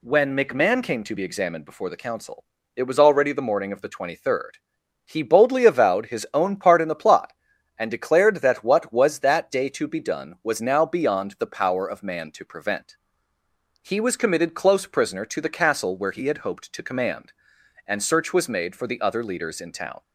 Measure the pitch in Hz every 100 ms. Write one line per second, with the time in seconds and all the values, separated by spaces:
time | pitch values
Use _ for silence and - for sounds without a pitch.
0 | 120 147 139 135 135 131 175 247 240 127
1 | 107 101 92 101 90 82 73 - 92 87
2 | 120 113 - - _ _ _ - 127 131
3 | 147 143 143 139 127 101 98 98 101 -
4 | 87 82 - 92 - _ _ _ _ _
5 | _ 165 127 175 240 262 233 123 104 92
6 | 113 113 - 143 185 202 185 170 160 151
7 | 220 165 - _ _ _ _ - 113 117
8 | - 160 214 180 131 120 110 156 - 117
9 | 143 151 135 160 - 131 135 - 151 -
10 | - 76 69 90 110 110 120 143 160 175
11 | 139 95 98 - 113 - 95 92 95 101
12 | 98 87 78 - - 82 101 92 _ _
13 | _ _ _ _ _ _ _ _ - 196
14 | 240 - 226 165 165 - 190 196 - -
15 | 113 95 110 - 156 - 165 139 95 92
16 | 98 107 131 151 101 90 - - - 127
17 | 117 69 _ _ _ _ _ - - 104
18 | - 160 160 180 165 101 87 - 123 123
19 | 104 110 113 85 80 - 85 82 78 -
20 | _